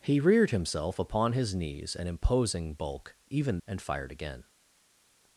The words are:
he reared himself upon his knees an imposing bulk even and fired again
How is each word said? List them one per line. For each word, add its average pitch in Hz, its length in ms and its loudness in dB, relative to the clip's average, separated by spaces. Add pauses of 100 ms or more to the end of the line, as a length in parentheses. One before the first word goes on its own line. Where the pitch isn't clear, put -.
he 143 160 4
reared 196 300 6
himself 85 480 0
upon 110 360 0
his 123 200 0
knees 76 420 -4
an 87 120 -6
imposing 87 680 0
bulk 71 420 -8 (140)
even 135 360 -2
and 95 160 -6
fired 69 280 -6
again 71 340 -10 (920)